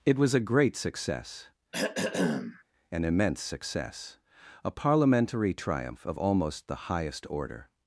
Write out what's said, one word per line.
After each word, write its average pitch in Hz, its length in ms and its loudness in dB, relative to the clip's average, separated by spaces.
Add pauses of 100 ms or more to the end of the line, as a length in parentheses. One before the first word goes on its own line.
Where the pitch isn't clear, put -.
It 135 140 6
was 135 160 4
a 135 60 6
great 117 360 4
success, - 720 -6 (1400)
an 85 140 0
immense 85 340 2
success. - 760 -8 (480)
A 113 60 -2
parliamentary 123 840 4
triumph 64 520 -6
of 76 140 -6
almost 87 480 0
the - 240 -8
highest 82 400 -4
order. 67 400 -8 (160)